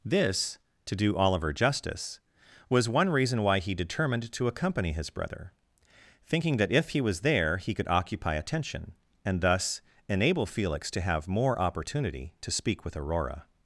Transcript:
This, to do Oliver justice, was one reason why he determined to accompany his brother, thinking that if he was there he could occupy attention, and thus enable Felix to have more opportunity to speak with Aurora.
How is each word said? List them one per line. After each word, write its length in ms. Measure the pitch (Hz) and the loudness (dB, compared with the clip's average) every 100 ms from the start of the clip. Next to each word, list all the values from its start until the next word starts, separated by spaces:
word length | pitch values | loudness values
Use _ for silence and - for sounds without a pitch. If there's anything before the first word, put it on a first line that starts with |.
This, 540 | - 185 120 92 - - _ _ | 0 2 2 0 -4 -8 _ _
to 100 | - | -8
do 200 | 98 104 | 2 2
Oliver 380 | 95 95 92 78 | 4 4 4 0
justice, 640 | 73 123 139 - - - - _ _ - - _ | 2 2 2 -6 -8 -10 -12 _ _ -20 -20 _
was 200 | 123 113 | 2 4
one 200 | 127 190 | 2 2
reason 340 | 143 127 120 | 2 2 2
why 160 | 101 98 | 4 2
he 160 | 90 | 0
determined 560 | 90 85 - 156 117 117 | -4 -4 -2 0 0 -4
to 160 | - 120 | -2 -2
accompany 460 | - 185 175 87 | 0 -2 0 -2
his 160 | 80 78 | -2 -6
brother, 440 | - 82 - 95 _ _ _ _ - - _ | -6 -8 -8 -14 _ _ _ _ -20 -20 _
thinking 320 | - 165 160 127 | -4 -2 2 2
that 140 | 98 | 4
if 180 | 131 160 | 4 2
he 120 | 151 | 0
was 200 | 117 85 | 0 0
there 360 | 139 131 80 92 | 2 2 2 0
he 160 | 104 | -4
could 140 | 101 95 | -4 0
occupy 480 | 87 92 104 90 | 0 0 -4 -2
attention, 580 | 76 - 160 143 - - - _ _ | -2 -2 -4 -4 -8 -12 -18 _ _
and 180 | 104 92 | -2 2
thus 400 | 90 92 - - _ _ - | 4 2 0 -6 _ _ -2
enable 380 | 98 127 180 | 2 2 2
Felix 440 | 101 - 95 73 - | -2 -2 -2 -2 -4
to 100 | - | -4
have 260 | 87 80 80 | 0 -2 0
more 320 | 98 135 120 | 0 2 2
opportunity 760 | 90 - - 147 117 67 67 _ | 0 -2 -6 -4 -4 -6 -12 _
to 100 | - | -6
speak 320 | - - 98 | -2 -2 -2
with 140 | 85 - | -4 -6
Aurora. 480 | 71 82 65 67 - _ | -2 -2 -2 -6 -14 _